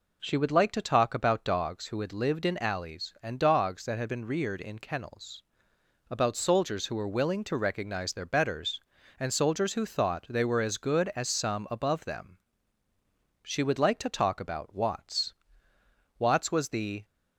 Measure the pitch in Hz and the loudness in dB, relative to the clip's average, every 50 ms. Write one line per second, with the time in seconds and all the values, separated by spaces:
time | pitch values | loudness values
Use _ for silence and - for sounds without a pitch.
0 | _ _ _ _ - - - 143 143 147 147 165 202 214 - 220 - - 139 120 | _ _ _ _ -6 -2 0 0 0 4 4 4 4 4 0 -6 -2 4 4 4
1 | 117 - - 120 - 117 113 110 _ - 95 90 85 80 92 - - - - 107 | 6 4 2 2 2 2 2 2 _ 0 0 2 0 -2 -6 -8 -10 -6 -4 -6
2 | 104 95 98 101 120 139 156 165 170 180 180 - 120 107 101 92 87 82 78 87 | -6 -6 -4 -2 0 0 0 0 0 -2 0 0 -2 -2 -2 -2 -6 -10 -10 -12
3 | - - _ - - 113 120 131 156 151 160 139 101 95 92 - - - 113 110 | -14 -14 _ -12 -10 -8 -4 2 4 4 6 6 4 2 -2 -6 -6 -4 -4 -4
4 | 120 110 123 120 113 107 135 170 151 107 98 92 - 107 107 107 - - 151 135 | -2 -4 -4 -6 -4 -4 -2 -2 -2 -2 -4 -6 -8 -10 -12 -12 -8 -8 -8 -8
5 | 101 - - - - - - - _ _ _ _ _ _ _ _ _ _ _ _ | -8 -10 -16 -18 -16 -16 -16 -18 _ _ _ _ _ _ _ _ _ _ _ _
6 | _ _ 123 113 123 120 117 - - - 175 196 185 - 107 98 - - 117 107 | _ _ 0 2 2 2 2 0 4 4 6 6 4 2 -2 -4 -4 -4 -2 -2
7 | 104 101 98 120 135 165 185 202 214 - 170 123 107 98 - - 101 104 101 92 | -2 -2 0 0 0 0 0 -4 -4 -4 -2 0 0 0 0 -2 -6 -4 -4 -4
8 | 92 90 - - 90 82 - 147 160 123 87 76 85 - - - _ _ _ _ | -4 -4 -6 -6 -6 0 2 2 2 2 -2 -4 -6 -6 -8 -8 _ _ _ _
9 | - - - _ 131 131 - - 147 151 160 160 196 196 - 226 220 - - - | -20 -20 -8 _ -4 -2 2 4 4 4 4 2 0 0 0 -2 -2 -2 2 2
10 | 110 92 87 87 - - 120 120 120 120 120 117 110 110 104 - - 139 147 165 | 2 2 2 -2 -6 -2 0 2 2 4 2 2 0 0 -4 -4 -2 0 2 2
11 | 180 - - 120 123 - - - - 110 104 104 104 - 117 113 - 139 156 160 | 0 0 -2 -4 -4 -2 -2 0 0 0 -2 -2 -4 -6 -6 -2 0 0 0 0
12 | - - 80 - 98 92 90 _ _ _ _ _ _ _ _ _ _ _ _ _ | -2 -8 -8 -8 -10 -16 -20 _ _ _ _ _ _ _ _ _ _ _ _ _
13 | _ _ _ _ _ _ _ _ _ - - - 143 135 139 127 139 185 233 _ | _ _ _ _ _ _ _ _ _ -6 -2 0 2 2 2 4 4 2 2 _
14 | - 254 - - 107 95 92 - 98 - 82 76 - - - 92 110 113 90 - | -4 -6 0 2 0 0 0 -2 -6 -6 -6 -6 -8 -8 -4 -2 0 0 -2 -4
15 | _ _ - - - - _ _ _ _ - - _ _ _ _ _ _ _ _ | _ _ -4 -4 -4 -4 _ _ _ _ -20 -20 _ _ _ _ _ _ _ _
16 | _ _ _ _ 120 117 135 160 - - 175 160 139 - - 113 107 104 101 101 | _ _ _ _ 2 4 4 2 2 2 0 0 0 0 -4 -4 -2 -2 -6 -8
17 | 101 _ _ _ _ _ _ | -10 _ _ _ _ _ _